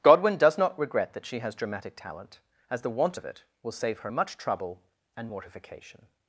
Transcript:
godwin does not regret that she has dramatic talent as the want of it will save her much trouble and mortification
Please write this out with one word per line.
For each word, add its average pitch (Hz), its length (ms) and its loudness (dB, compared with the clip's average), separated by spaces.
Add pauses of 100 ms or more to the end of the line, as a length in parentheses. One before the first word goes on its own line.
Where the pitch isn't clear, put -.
godwin 180 340 8
does 151 200 6
not 190 220 0
regret 107 340 -2
that - 120 -12
she 123 140 -8
has 113 140 -6
dramatic 104 420 -8
talent 87 440 -16 (320)
as 123 100 -6
the 127 80 -4
want 147 300 -2
of 90 80 -12
it - 180 -14 (200)
will 113 100 -8
save 113 280 -4
her 110 120 -10
much 160 260 -4
trouble 92 460 -6 (340)
and 117 140 -12
mortification - 800 -16 (220)